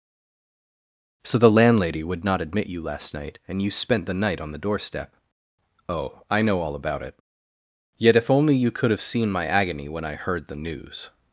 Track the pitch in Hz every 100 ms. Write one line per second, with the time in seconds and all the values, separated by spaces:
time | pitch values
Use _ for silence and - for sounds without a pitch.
0 | _ _ _ _ _ _ _ _ _ _
1 | _ _ - 120 117 107 117 113 85 80
2 | 80 87 101 92 78 101 - 87 80 73
3 | - 76 71 - - 92 101 - - 113
4 | 82 92 104 82 78 76 101 101 - 76
5 | 67 _ _ _ _ _ _ _ - 82
6 | 69 - _ 104 110 95 80 71 69 78
7 | 65 _ _ _ _ _ _ _ _ _
8 | 113 113 - 135 151 135 120 - 120 104
9 | - 120 110 92 78 95 92 76 71 80
10 | 78 73 - 87 71 73 80 73 - -
11 | - _ _